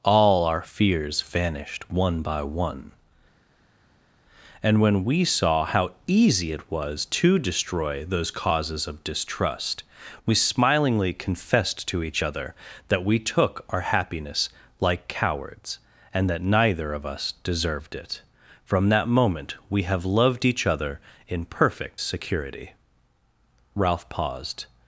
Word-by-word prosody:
All 100 Hz, -4 st, +6 dB
our 80 Hz, +1 st, 0 dB
fears 80 Hz, -9 st, +1 dB
vanished 85 Hz, -4 st, -4 dB
one 90 Hz, -2 st, 0 dB
by 75 Hz, -1 st, -3 dB
one; 75 Hz, -1 st, -5 dB, 1.7 s
and 110 Hz, 0 st, +5 dB
when 100 Hz, -3 st, +4 dB
we 155 Hz, +9 st, +2 dB
saw 80 Hz, -, +3 dB
how 90 Hz, +3 st, +1 dB, 0.2 s
easy 180 Hz, -, +5 dB
it 75 Hz, -, -10 dB
was 75 Hz, 0 st, -3 dB
to 180 Hz, +3 st, +4 dB
destroy 80 Hz, -, -2 dB
those 85 Hz, -1 st, -2 dB
causes 80 Hz, -1 st, -1 dB
of 75 Hz, 0 st, -11 dB
distrust, -, -, -3 dB, 0.4 s
we 110 Hz, -, +3 dB
smilingly 120 Hz, -4 st, +4 dB
confessed 90 Hz, -2 st, -1 dB
to 90 Hz, -3 st, -2 dB
each 80 Hz, -2 st, -2 dB
other -, -, -4 dB, 0.3 s
that 95 Hz, -3 st, +1 dB
we 110 Hz, +3 st, +3 dB
took 115 Hz, +1 st, 0 dB
our -, -, -2 dB
happiness 75 Hz, -4 st, -1 dB, 0.3 s
like 90 Hz, -1 st, 0 dB
cowards -, -, -4 dB, 0.3 s
and 95 Hz, 0 st, +1 dB
that 85 Hz, -1 st, -2 dB
neither 95 Hz, -6 st, +2 dB
of 75 Hz, 0 st, -7 dB
us 70 Hz, -1 st, -4 dB
deserved 80 Hz, -3 st, -2 dB
it. -, -, -8 dB, 0.4 s
From 95 Hz, +1 st, +2 dB
that 105 Hz, +2 st, +4 dB
moment 115 Hz, -, +2 dB
we 100 Hz, 0 st, +1 dB
have 95 Hz, -1 st, -2 dB
loved 120 Hz, +6 st, +3 dB
each 125 Hz, 0 st, +2 dB
other 75 Hz, -6 st, -1 dB, 0.3 s
in 85 Hz, -2 st, -4 dB
perfect -, -, 0 dB
security." 70 Hz, -2 st, -5 dB, 1.0 s
Ralph 90 Hz, -4 st, 0 dB
paused -, -, -5 dB
90 Hz, 130 wpm, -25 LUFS, 80-105 Hz, 1.7 s, All